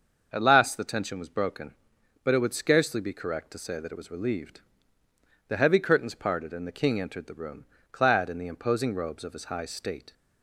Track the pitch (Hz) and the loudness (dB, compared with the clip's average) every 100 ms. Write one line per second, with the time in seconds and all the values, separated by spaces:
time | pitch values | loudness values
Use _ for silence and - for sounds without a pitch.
0 | _ _ _ 107 117 135 120 - 104 113 | _ _ _ 0 6 6 6 -2 -4 -4
1 | 95 95 82 - 95 - 73 _ _ _ | -4 -8 -6 -2 -2 -4 -14 _ _ _
2 | _ _ - 127 120 - - 151 151 117 | _ _ 2 2 2 -2 4 4 4 -4
3 | 98 - 90 80 - - - 82 80 87 | -6 -6 -4 -4 -6 -12 -8 -6 -6 -10
4 | - 110 117 101 73 - _ _ _ _ | -10 -4 -2 -2 -6 -18 _ _ _ _
5 | _ _ _ _ _ 101 147 190 185 147 | _ _ _ _ _ 2 4 4 4 2
6 | 117 - 104 85 80 85 87 - 143 107 | 2 -4 -2 -2 -4 -8 -8 0 0 0
7 | 90 92 82 78 80 71 - _ _ - | -4 -8 -12 -10 -10 -12 -20 _ _ 2
8 | 131 107 87 85 90 80 120 117 127 95 | 4 4 0 -6 -8 -4 0 0 0 -2
9 | 82 78 87 78 - 90 82 - - 76 | -4 -6 -12 -12 -8 -8 -8 -8 -8 -8
10 | - _ _ _ | -14 _ _ _